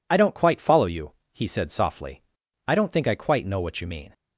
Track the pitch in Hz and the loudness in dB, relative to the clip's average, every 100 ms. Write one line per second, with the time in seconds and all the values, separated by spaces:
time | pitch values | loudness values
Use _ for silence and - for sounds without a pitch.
0 | _ 190 202 - 170 - - 156 95 85 | _ 2 2 4 0 2 4 4 4 -4
1 | 76 _ _ - 107 - 82 - 90 - | -10 _ _ -6 -4 -2 -2 0 -2 -2
2 | 69 67 _ _ _ _ - 170 214 170 | -14 -14 _ _ _ _ -2 -2 0 -2
3 | 123 104 - 139 90 98 85 - 85 80 | -2 -4 -2 -2 -2 -4 -4 -8 -10 -12
4 | 82 _ _ | -14 _ _